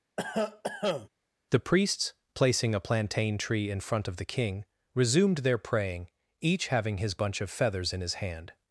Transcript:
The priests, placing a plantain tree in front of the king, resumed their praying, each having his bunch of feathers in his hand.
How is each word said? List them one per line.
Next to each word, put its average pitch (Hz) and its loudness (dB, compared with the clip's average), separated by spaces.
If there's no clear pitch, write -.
The 123 4
priests, - 0
placing 120 2
a 98 0
plantain 107 0
tree 104 -2
in 98 -4
front 107 -2
of 90 -6
the 95 -6
king, 104 -4
resumed 147 4
their 127 2
praying, 92 -2
each 170 0
having 107 0
his 101 -2
bunch 101 -2
of 98 -4
feathers 98 0
in 92 -4
his 87 -4
hand. 85 -8